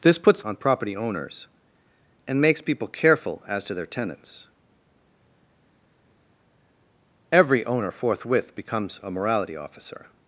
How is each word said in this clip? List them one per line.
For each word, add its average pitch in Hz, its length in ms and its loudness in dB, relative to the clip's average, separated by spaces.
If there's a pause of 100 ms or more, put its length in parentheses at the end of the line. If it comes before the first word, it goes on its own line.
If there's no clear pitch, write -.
This 170 160 6
puts 202 260 4
on 104 140 -6
property 113 380 0
owners, 98 520 -6 (800)
and 135 120 0
makes 151 220 4
people 131 260 -4
careful - 640 2
as 101 160 -4
to 101 100 -8
their 87 120 -6
tenants. - 600 -10 (2750)
Every 135 340 4
owner 117 240 -2
forthwith 117 640 -2
becomes 104 480 -6
a 98 80 -10
morality 95 460 -2
officer. - 500 -14 (220)